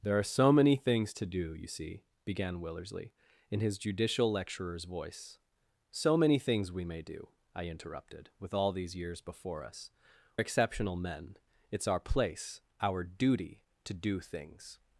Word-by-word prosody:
"There 105 -1 +3
are 105 - +4
so 130 +6 +7
many 145 -1 +9
things 120 -6 +1
to 110 - -4
do, 90 -2 -4
you 80 - -12
see," - - -9 0.2
began 90 -3 -3
Willersley, 85 +2 -9 0.4
in 105 - 0
his 105 -2 0
judicial 115 +3 +2
lecturer's 90 -3 -4
voice. 90 0 -10 0.5
"So 160 0 +4
many 150 -3 +7
things 105 -7 0
we 90 0 -5
may 80 -2 -8
do," - - -13 0.2
I 85 -1 -6
interrupted, 80 -2 -12
"with - - -11
all 100 0 +2
these 90 -2 -6
years 85 -1 -7
before - - -9
us... - - -12 0.5
Exceptional 105 -5 +1
men. 90 -1 -8 0.3
It's - - -3
our - - +3
place, - - -2 0.2
our 95 -3 0
duty, 120 +9 0 0.2
to - - -6
do 95 +2 -2
things." - - -12
100 Hz, 160 wpm, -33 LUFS, 90-115 Hz, 0.5 s, many